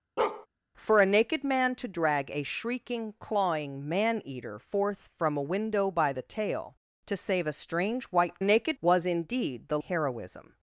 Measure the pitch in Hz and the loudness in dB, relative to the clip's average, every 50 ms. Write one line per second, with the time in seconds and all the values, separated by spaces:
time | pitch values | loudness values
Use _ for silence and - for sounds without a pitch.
0 | _ _ _ - 139 131 - - - _ _ _ _ _ _ - - - 220 214 | _ _ _ -2 -2 -2 -2 -10 -18 _ _ _ _ _ _ -12 2 4 6 6
1 | 196 190 202 214 233 - 320 294 - 277 269 262 254 247 254 - - 214 180 175 | 6 6 6 4 4 2 0 -4 0 0 2 2 2 0 0 -4 -8 -6 -2 0
2 | 165 151 147 143 139 - - 147 139 - - - - 233 247 247 _ - 240 233 | 2 2 2 2 0 -2 -4 -4 -4 -4 -6 -4 -4 -4 -4 -4 _ -6 -6 -6
3 | 226 214 208 _ - - 220 202 196 180 160 151 147 139 139 139 143 147 165 190 | -6 -8 -10 _ -8 -2 0 0 2 2 0 -2 -4 -6 -8 -8 -6 -2 0 0
4 | 214 226 226 220 - 131 135 123 113 117 104 110 - _ - 202 202 202 202 - | 0 0 0 -2 -4 -8 -10 -8 -8 -10 -12 -12 -10 _ 0 0 0 0 -2 -6
5 | - - _ - 170 151 147 143 139 143 180 202 220 220 214 202 196 196 170 175 | -14 -20 _ -2 0 0 0 0 -2 -2 -2 -2 -2 0 0 2 0 2 2 2
6 | 156 143 135 131 - - - 214 214 190 135 107 - - - _ _ _ _ _ | 2 2 0 -2 -8 -8 -6 -4 -2 -2 -2 -4 -6 -10 -16 _ _ _ _ _
7 | _ - 202 190 - - 190 185 165 151 147 - - - 165 170 185 208 233 254 | _ -4 -4 -4 0 0 0 0 0 -2 -2 -4 -4 -2 -2 -2 0 0 -2 -4
8 | - - - 175 180 170 - - 190 202 208 233 - 320 294 _ - 170 180 185 | -6 0 2 2 2 2 -2 -2 2 4 4 4 2 0 -6 _ 2 4 4 4
9 | 165 185 175 170 165 - 240 262 226 147 127 113 131 - 151 151 - - 180 165 | 2 0 0 0 -2 -2 -4 -2 -2 -2 -4 -8 -4 -4 -4 -4 -2 -2 -2 0
10 | 156 135 123 113 95 90 - - - 78 _ _ _ _ | 0 -2 -2 -4 -8 -10 -12 -14 -16 -20 _ _ _ _